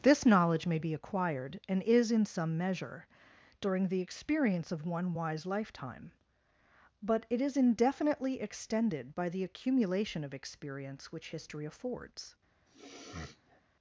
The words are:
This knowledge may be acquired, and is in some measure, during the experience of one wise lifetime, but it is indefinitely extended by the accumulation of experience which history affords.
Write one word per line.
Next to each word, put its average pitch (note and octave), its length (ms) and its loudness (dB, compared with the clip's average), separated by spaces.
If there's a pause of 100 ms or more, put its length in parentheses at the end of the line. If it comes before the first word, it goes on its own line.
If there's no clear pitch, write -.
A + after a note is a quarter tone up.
This C#4+ 220 6
knowledge E3+ 400 6
may E3 140 0
be D#3 160 -2
acquired, D#3 720 -4
and F#3+ 160 0
is A#3 260 6
in A3 160 4
some D#3+ 320 -2
measure, F3 480 -4 (540)
during F#3+ 300 0
the F#3 120 0
experience G3+ 720 0
of D#3 140 -6
one F3 280 -2
wise D#3+ 360 -4
lifetime, F#3 640 -8 (880)
but A3 300 0
it A#3+ 100 2
is C#4 160 0
indefinitely C4 840 4
extended F#3+ 760 -4
by F3 120 -2
the F#3 160 -4
accumulation G3+ 800 0
of C#3 120 -8
experience C#3 760 -12
which D#3+ 200 -12
history D3+ 340 -10
affords. - 680 -10 (1500)